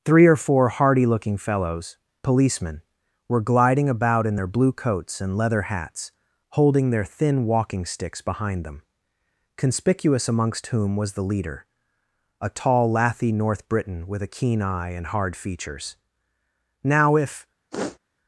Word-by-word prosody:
Three 165 +2 +9
or 165 -2 +9
four 130 -2 +3
hardy 135 -2 +4
looking 110 -3 0
fellows, 90 -5 -4 0.3
policemen, 125 - +1 0.5
were 120 -1 +1
gliding 125 +4 +4
about 115 -3 +2
in 110 -1 -1
their 95 -2 -3
blue 130 +7 +2
coats 105 - -4
and 95 0 -4
leather 110 -2 0
hats, - - -7 0.4
holding 140 -3 +4
their 110 -3 0
thin 140 +3 0
walking 110 -4 -1
sticks - - -8
behind 95 -5 -5
them; 75 -1 -15 0.7
conspicuous 140 0 +1
amongst 115 -2 -1
whom 105 -6 -1
was 105 -1 -3
the 100 -1 -5
leader, 95 -9 -5 0.7
a - - -4
tall 120 -3 +2
lathy 115 +1 +1
North 110 -1 -2
Briton 95 -6 -4
with 100 +1 -7
a 100 - -8
keen 115 -5 -1
eye 90 -2 -4
and 85 -1 -9
hard 95 -5 -3
features. 90 -4 -9 0.8
Now 150 +2 +5
if 145 -4 -4
115 Hz, 145 wpm, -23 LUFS, 100-130 Hz, 0.8 s, Three